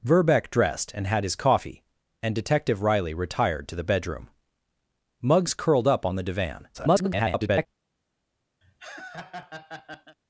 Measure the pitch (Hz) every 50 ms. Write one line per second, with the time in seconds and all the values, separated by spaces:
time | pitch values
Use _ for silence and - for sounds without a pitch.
0 | - 117 160 180 175 160 147 120 - - - 120 104 85 65 - - - - 104
1 | 98 95 110 107 101 92 - - - 135 120 101 - - - - _ _ _ _
2 | _ _ _ _ - 113 107 110 104 - 151 147 - - 117 95 101 110 107 104
3 | 90 80 80 85 90 87 - - 120 95 80 71 71 - - 87 85 95 101 92
4 | 82 87 76 58 60 - _ _ _ _ _ _ _ _ _ _ _ _ _ _
5 | _ _ _ _ 120 123 156 185 180 165 - - - 165 151 127 113 139 131 -
6 | - 92 92 95 92 95 90 101 92 78 64 - - _ _ - - 147 180 202
7 | 180 196 180 - 113 98 - - 110 104 101 123 - _ _ _ _ _ _ _
8 | _ _ _ _ _ _ _ _ _ _ _ _ _ _ _ _ - - - -
9 | - 740 - 160 - - - 180 - _ 160 156 156 _ 165 156 _ - 156 151
10 | _ 156 151 _ _